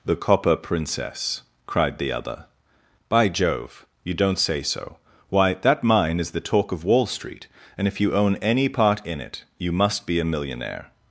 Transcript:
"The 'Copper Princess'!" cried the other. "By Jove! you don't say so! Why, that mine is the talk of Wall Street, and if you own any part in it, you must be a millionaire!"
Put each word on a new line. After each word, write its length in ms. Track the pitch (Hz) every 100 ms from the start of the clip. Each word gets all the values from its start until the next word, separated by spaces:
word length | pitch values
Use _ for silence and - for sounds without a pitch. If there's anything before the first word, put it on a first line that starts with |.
"The 100 | -
'Copper 400 | 82 - 98 95
Princess'!" 880 | 80 - 85 76 - 58 - - - _ _ -
cried 300 | 87 76 -
the 140 | 69
other. 340 | 60 62 57 - _ _ _ _ _ _
"By 220 | 117 107
Jove! 560 | 87 87 65 60 - _ _
you 100 | 92
don't 260 | 87 98 90
say 240 | - 76
so! 340 | 71 - - - _ _ _
Why, 240 | 98 95
that 300 | 92 127 147
mine 360 | 113 110 82 82
is 120 | 82
the 100 | 85
talk 300 | - 107 101
of 120 | 85
Wall 220 | 85 123
Street, 420 | 113 - - - - _ - -
and 100 | 98
if 140 | -
you 120 | 104
own 220 | 87 104 98
any 300 | 104 123 135
part 380 | 135 107 104
in 160 | - 78
it, 220 | 57 - _ _
you 140 | 87
must 340 | 87 101 -
be 140 | - 85
a 60 |
millionaire!" 680 | 82 78 71 62 53 50 - _ _